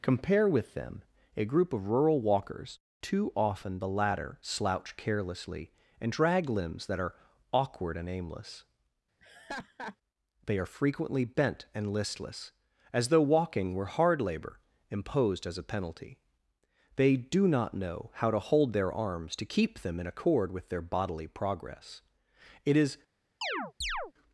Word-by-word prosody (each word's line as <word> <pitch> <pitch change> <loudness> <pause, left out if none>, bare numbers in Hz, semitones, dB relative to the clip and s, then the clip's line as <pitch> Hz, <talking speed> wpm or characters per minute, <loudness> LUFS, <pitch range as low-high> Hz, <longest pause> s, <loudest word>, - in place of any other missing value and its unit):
Compare 180 - +4
with 195 - +2
them - - -9 0.3
a 105 - 0
group 170 +6 +3
of 100 -3 -3
rural 145 +4 +5
walkers. 100 -2 0 0.2
Too 200 +1 0
often 100 -3 -1
the 95 - -3
latter 100 +1 -1
slouch - - -2
carelessly 100 -5 -5 0.3
and 115 0 -2
drag 165 +2 +3
limbs 90 -8 -3
that - - -3
are - - -3 0.4
awkward 125 -11 0
and 85 +1 -7
aimless. 90 -3 -9 1.8
They 105 - 0
are 90 - -1
frequently 140 - 0
bent 125 +1 0
and 105 -1 -3
listless, 105 0 -4 0.4
as 120 0 +2
though 160 -1 +8
walking 145 - +3
were 100 +1 -2
hard 165 - +4
labor 80 -1 -5 0.3
imposed 100 -2 0
as 85 -1 -6
a - - -7
penalty. 95 -7 -8 0.8
They 135 0 +6
do 170 +11 +3
not 130 - +2
know 95 +3 -6
how 115 -1 +2
to 105 - +2
hold 145 +2 +4
their 100 -3 +1
arms 90 -7 -4
to 110 - -5
keep 215 - +1
them 85 -2 -5
in 90 - -6
accord 95 - +2
with 90 -1 -9
their 90 -1 -3
bodily 85 -2 -3
progress. 100 -1 -6 0.6
It 145 +1 +5
is 150 -1 +4
105 Hz, 145 wpm, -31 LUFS, 95-140 Hz, 1.8 s, though